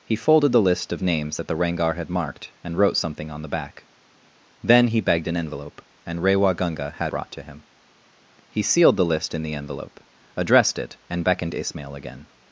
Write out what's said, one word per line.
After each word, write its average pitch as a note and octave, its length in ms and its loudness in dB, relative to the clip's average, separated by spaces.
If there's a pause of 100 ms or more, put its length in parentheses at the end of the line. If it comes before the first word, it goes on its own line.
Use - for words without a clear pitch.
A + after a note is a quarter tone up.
He A2+ 120 0
folded D3 360 4
the A#2+ 100 6
list F#2 300 2
of E2+ 100 -2
names D#2+ 360 0
that D#2+ 120 -6
the E2 80 -2
Rangar E2+ 380 0
had E2 160 -6
marked E2+ 420 -6 (120)
and E2+ 140 -4
wrote G2 200 2
something D#2 320 -6
on D2+ 120 -10
the D#2 60 -10
back. D2+ 380 -8 (760)
Then A#2+ 240 6
he A2+ 120 2
begged E2+ 280 0
an E2+ 80 -2
envelope, D2+ 460 -6 (240)
and E2+ 180 -4
Rewa G2 300 4
Gunga E2 440 -4
had D#2 160 -2
brought D2+ 240 -6
to D2 100 -12
him. C#2+ 220 -16 (880)
He G#2+ 120 -2
sealed D3+ 340 4
the F2+ 100 4
list D#2+ 280 0
in D#2+ 80 -4
the D#2 120 -4
envelope, C#2+ 460 -8 (360)
addressed A#2 420 4
it - 200 -8 (120)
and F2 140 -2
beckoned F2 300 0
Ismail C#2+ 400 -8
again. C#2 340 -12 (240)